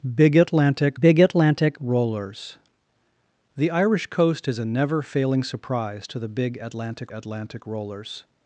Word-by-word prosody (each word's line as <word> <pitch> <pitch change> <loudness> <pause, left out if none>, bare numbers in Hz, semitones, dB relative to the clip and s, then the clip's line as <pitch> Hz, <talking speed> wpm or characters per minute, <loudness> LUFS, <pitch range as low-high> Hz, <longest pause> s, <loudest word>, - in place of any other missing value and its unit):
BIG 155 +2 +5
ATLANTIC 145 -4 +3
big 165 0 +6
ATLANTIC 155 -4 +4
ROLLERS 115 -5 -4 1.0
The 155 +4 +1
Irish 190 +3 +1
coast 165 -4 0
is 125 -3 -3
a 115 - -5
never 145 +7 -1
failing 135 -1 -1
surprise 110 -6 -7
to 125 - -10
the 115 -1 -8
big 125 +3 -5
Atlantic 115 0 -10
Atlantic 110 +1 -12
rollers. 105 -1 -10
130 Hz, 135 wpm, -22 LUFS, 115-155 Hz, 1.0 s, big